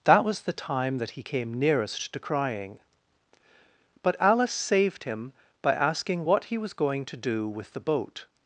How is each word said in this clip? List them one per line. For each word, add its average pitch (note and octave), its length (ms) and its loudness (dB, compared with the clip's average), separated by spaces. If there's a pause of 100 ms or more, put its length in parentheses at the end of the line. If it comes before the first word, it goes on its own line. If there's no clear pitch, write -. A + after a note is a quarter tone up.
That F3+ 200 8
was G#3+ 160 -4
the - 120 -4
time C3 440 -2
that A#2 140 -4
he B2+ 120 -14
came A#2+ 380 -4
nearest C3+ 540 0
to C#3+ 60 -10
crying. B2 580 -4 (1200)
But F3+ 200 2
Alice A3+ 320 4
saved G3 500 0
him A#2+ 300 -6 (280)
by C#3+ 120 2
asking E3 520 -2
what E3+ 220 2
he A3+ 120 -4
was G#3+ 160 -6
going C#3 320 0
to B2 120 -14
do A2 320 -2
with G#2 240 -10
the D3 60 -8
boat. C#3 460 -4 (200)